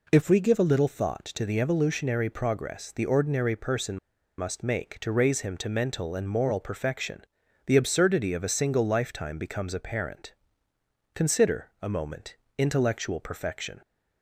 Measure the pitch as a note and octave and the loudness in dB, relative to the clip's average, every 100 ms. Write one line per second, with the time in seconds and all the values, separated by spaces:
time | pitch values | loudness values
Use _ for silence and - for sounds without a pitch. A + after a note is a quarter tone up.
0 | _ D3+ - G3 G3+ A3+ F3 C3+ C#3+ - | _ 4 6 4 6 4 4 4 4 2
1 | F#2 A#1 - - G#2+ G#2+ C3 E3+ D3+ - | -2 -2 -12 -6 -2 0 2 2 2 0
2 | C3+ A#2 A2+ - B2 G#2+ - - - - | -2 0 -2 -2 -2 -2 -6 -10 -10 -4
3 | - C3+ D3 C3+ A#2+ A2 - B2+ - F#2+ | 2 2 2 0 0 -2 -2 -4 -2 -8
4 | _ _ _ - F2+ - A#2 G#2+ - - | _ _ _ -8 -6 -4 -2 -2 -4 -8
5 | A2+ A2+ C3 C3+ G#2 F2+ G#2+ A2 C3 - | -2 2 2 2 -4 -6 -4 -2 -2 -4
6 | E2 F#2 G2 G#2+ C3 G2+ - G2 C3+ B2+ | -6 -4 -2 0 0 -2 -4 -4 -4 -4
7 | - - - _ _ _ - C3 B2 - | -8 -10 -18 _ _ _ 4 4 4 4
8 | F#3 F#3 G2+ F2 F#2+ - C#3 B2+ A2 A2 | 4 4 0 -2 -2 -2 2 2 2 0
9 | B2 - D2+ D#2+ F2 - F#2+ F#2 - A2 | -2 -6 -8 -6 -6 -6 -6 -6 -6 -6
10 | F2 - - _ _ _ _ _ _ _ | -6 -8 -18 _ _ _ _ _ _ _
11 | _ - D#3+ - A3+ D2 - _ G2+ F#2+ | _ -2 0 4 2 2 -8 _ -4 -4
12 | D2+ D#2 - - _ - C#3 C#3+ A#2+ A2 | -4 -10 -14 -20 _ -2 0 2 2 0
13 | - E2 - - F2 - - G1+ _ _ | -4 -6 -6 -6 -6 -6 -12 -12 _ _
14 | _ _ | _ _